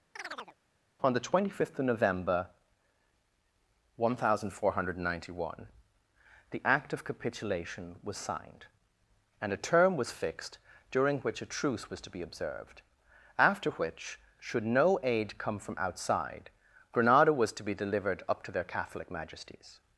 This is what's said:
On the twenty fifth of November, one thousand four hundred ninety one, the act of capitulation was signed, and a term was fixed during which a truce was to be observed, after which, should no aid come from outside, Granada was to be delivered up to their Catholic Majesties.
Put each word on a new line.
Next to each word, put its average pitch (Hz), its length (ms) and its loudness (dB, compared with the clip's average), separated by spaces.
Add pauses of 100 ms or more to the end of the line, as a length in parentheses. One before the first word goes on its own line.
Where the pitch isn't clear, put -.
(1040)
On 127 120 6
the 120 60 2
twenty 196 320 2
fifth - 260 -2
of 135 80 2
November, 92 640 2 (1500)
one 117 180 2
thousand 110 360 2
four 98 220 2
hundred 90 260 -2
ninety 87 420 -4
one, 85 280 -8 (840)
the - 120 -8
act 135 300 2
of 147 120 -8
capitulation 95 960 -6
was 101 160 -8
signed, - 480 -10 (760)
and 104 100 -4
a 98 120 -2
term 175 340 4
was 120 140 -2
fixed - 480 -8 (320)
during 139 300 2
which 113 200 -4
a 113 60 -8
truce - 420 -2
was 92 140 -10
to - 80 -16
be 90 100 -8
observed, 73 640 -8 (560)
after 160 320 4
which, - 500 -6 (180)
should 110 280 -2
no 147 360 4
aid 113 360 0
come 104 200 -4
from - 200 -10
outside, 90 720 -2 (420)
Granada 131 400 8
was 117 200 4
to - 100 -12
be 101 100 -4
delivered 98 560 -2
up 104 140 0
to - 80 -10
their 92 140 -2
Catholic - 460 -8
Majesties. - 680 -12 (200)